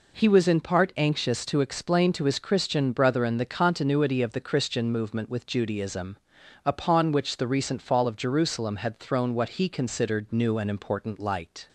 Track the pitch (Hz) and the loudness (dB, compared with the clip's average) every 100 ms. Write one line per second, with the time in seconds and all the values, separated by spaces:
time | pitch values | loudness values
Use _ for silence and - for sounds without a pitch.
0 | _ - 220 196 175 165 - 175 185 - | _ 2 6 6 6 2 4 2 2 2
1 | 151 151 - 117 - 147 135 - - 175 | 0 0 -2 -2 0 0 0 -4 0 2
2 | 180 175 139 135 - 190 - 151 135 117 | 2 2 -2 -2 -2 -2 0 0 0 2
3 | 131 123 117 117 127 - 175 170 139 143 | 2 4 0 0 -4 0 0 2 0 2
4 | 147 131 117 123 - 147 131 123 117 117 | 0 0 -2 -4 -2 -2 0 -2 -2 -2
5 | 110 113 107 123 - 127 110 104 98 95 | -4 -6 -6 -8 -4 -4 -2 -4 -6 -6
6 | 92 101 _ _ - - 143 - - 165 | -8 -12 _ _ -20 -6 -4 -2 2 2
7 | 160 147 135 - 120 135 - 123 - 123 | 4 0 -2 -6 -2 -2 -2 -8 0 0
8 | 123 107 127 143 165 - 110 101 120 - | 0 -2 -2 0 -2 -2 -6 -4 -6 -8
9 | - 131 123 120 113 - 185 - 123 - | -4 -2 0 -2 -4 -2 -4 -2 -6 -2
10 | 113 107 104 117 117 110 104 101 - 101 | -2 -2 -2 0 0 0 -2 -4 -4 -4
11 | 113 101 104 95 82 - - | -4 -6 -4 -4 -8 -18 -20